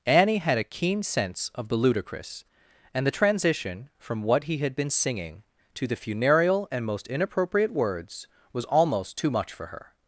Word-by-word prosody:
Annie 210 +3 +6
had 130 - +2
a 110 - +1
keen 190 - -2
sense 95 - -2
of 120 -3 -9
the - - 0
ludicrous, 115 -5 -1 0.5
and 130 0 -1
the 140 - +3
transition 160 - +1
from 110 -2 -6
what 120 +7 +3
he 160 0 -2
had 140 -2 -2
been 145 0 -2
singing 105 - -1 0.3
to - - -3
the 120 -2 -2
funereal 155 - +3
and 125 -3 -3
most 105 -2 -5
inappropriate 190 - 0
words 85 - -4 0.2
was 120 -2 -5
almost 145 - +2
too - - 0
much - - -2
for - - -11
her. - - -15
130 Hz, 180 wpm, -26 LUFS, 110-175 Hz, 0.5 s, Annie